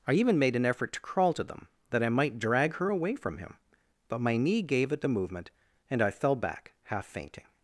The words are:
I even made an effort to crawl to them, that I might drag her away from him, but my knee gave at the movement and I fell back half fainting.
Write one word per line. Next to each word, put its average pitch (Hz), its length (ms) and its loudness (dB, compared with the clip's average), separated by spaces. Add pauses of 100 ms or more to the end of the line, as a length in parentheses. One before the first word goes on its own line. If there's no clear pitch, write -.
I 127 60 2
even 202 260 4
made 131 160 4
an 123 100 2
effort 123 280 0
to - 60 -10
crawl 185 340 2
to 110 100 -4
them, - 240 -10 (240)
that 120 100 2
I 117 80 2
might 120 300 0
drag 123 360 2
her 185 140 -4
away 202 280 -2
from 85 200 -6
him, - 220 -12 (500)
but 120 140 -4
my 117 160 4
knee 190 240 2
gave 135 320 0
at 143 80 -6
the 139 60 -2
movement 90 420 -2 (400)
and 123 120 2
I 101 80 4
fell 139 260 0
back 90 360 -8 (120)
half 101 220 -6
fainting. - 380 -12 (200)